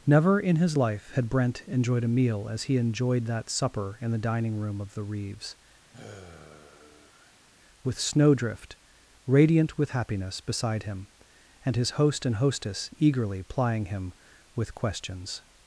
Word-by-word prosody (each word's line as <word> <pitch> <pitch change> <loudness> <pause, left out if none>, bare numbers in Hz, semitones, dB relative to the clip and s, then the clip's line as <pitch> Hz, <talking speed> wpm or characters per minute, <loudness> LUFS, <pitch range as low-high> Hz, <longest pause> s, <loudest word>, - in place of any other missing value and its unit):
Never 160 +8 +7
in 185 -4 +3
his 160 -3 +3
life 110 -6 0
had 125 -4 0
Brent 125 0 0
enjoyed 125 -1 +1
a - - +1
meal 115 -4 +1
as 110 0 -5
he 135 -2 +1
enjoyed 125 +1 0
that 115 -1 -5
supper 105 -5 -3
in 115 -1 -3
the 115 - 0
dining 115 0 -2
room 105 -1 -5
of 100 0 -10
the 110 - -6
Reeves', 100 0 -9 2.3
with 130 - -3
Snowdrift, 145 -7 +3 0.5
radiant 155 +4 +6
with 145 -3 0
happiness, 105 -6 -4
beside 110 -3 -3
him, 100 -2 -9 0.6
and 130 -3 -1
his 120 -1 +1
host 150 -2 +2
and 120 -4 0
hostess 120 -6 -1
eagerly 120 -11 +2
plying 115 +1 -1
him 95 -2 -8 0.4
with - - -4
questions. 95 0 -6
115 Hz, 145 wpm, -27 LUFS, 105-130 Hz, 2.3 s, Never